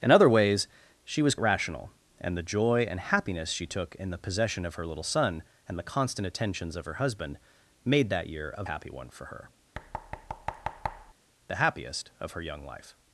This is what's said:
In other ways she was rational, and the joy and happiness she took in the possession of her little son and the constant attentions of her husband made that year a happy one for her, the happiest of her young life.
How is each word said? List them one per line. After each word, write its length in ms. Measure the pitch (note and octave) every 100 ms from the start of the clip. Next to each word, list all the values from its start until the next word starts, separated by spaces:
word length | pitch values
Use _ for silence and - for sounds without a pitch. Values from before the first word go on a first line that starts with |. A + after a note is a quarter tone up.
In 80 | A#2
other 200 | F#3+ E3
ways 380 | A2+ G2+ G2+ - - - _
she 180 | - -
was 140 | D3 -
rational, 520 | A2 F#2+ - D2 - _ _ _
and 180 | F2 F2
the 60 |
joy 420 | E2+ G#2 A#2 A#2+ A#2
and 100 | F#2
happiness 520 | - G3+ - F2 D#2+
she 140 | - F2
took 300 | G2+ E2+ -
in 140 | F#2+
the 80 | F2
possession 480 | G2 F#2 A2+ - F2
of 100 | E2+
her 100 | E2
little 180 | D#2
son 400 | - D#3 B2 E2 - _ -
and 100 | F2
the 60 |
constant 420 | - C#3+ C3 - F#2+
attentions 500 | - A2 F#2 E2+ E2+
of 100 | E2
her 100 | D#2
husband 420 | C3+ G#2+ D2+ D2 _ _ _ _ A#2+
made 240 | C#3+ A2
that 180 | F#2 D#2+
year 260 | D#2 D2+ -
a 60 |
happy 260 | F#2+ D2+ -
one 200 | C2 B1
for 160 | -
her, 260 | - - - _ _ - - - - - - - - - - - - - - _ _ _ -
the 100 | F#2
happiest 540 | D#3+ - B1 - - _
of 140 | E2
her 80 | E2+
young 240 | D#2+ D2
life. 320 | C#2 A#1 - - _